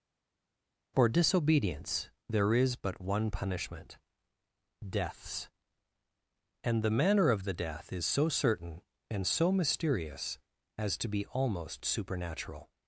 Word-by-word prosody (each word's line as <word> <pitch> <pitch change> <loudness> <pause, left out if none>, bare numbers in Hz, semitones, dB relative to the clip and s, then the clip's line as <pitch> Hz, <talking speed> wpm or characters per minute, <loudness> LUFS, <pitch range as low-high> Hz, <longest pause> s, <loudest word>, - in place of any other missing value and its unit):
For 125 -3 +6
disobedience, 155 - +2 0.2
there 105 0 +3
is 125 0 +3
but 95 -4 -5
one 100 +4 0
punishment 95 -3 -6 0.9
deaths. - - -4 1.1
And 115 -2 +1
the 110 - +2
manner 190 - +5
of 100 -5 +2
the 95 -1 -2
death 85 -1 -6
is 90 -3 -2
so 150 +3 +3
certain 85 - 0 0.3
and 100 -4 -3
so 170 - +4
mysterious 140 - 0 0.4
as 105 -5 0
to 115 - -2
be 100 -1 -2
almost 100 -12 -3
supernatural. 90 -3 -3
105 Hz, 115 wpm, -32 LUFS, 90-130 Hz, 1.1 s, For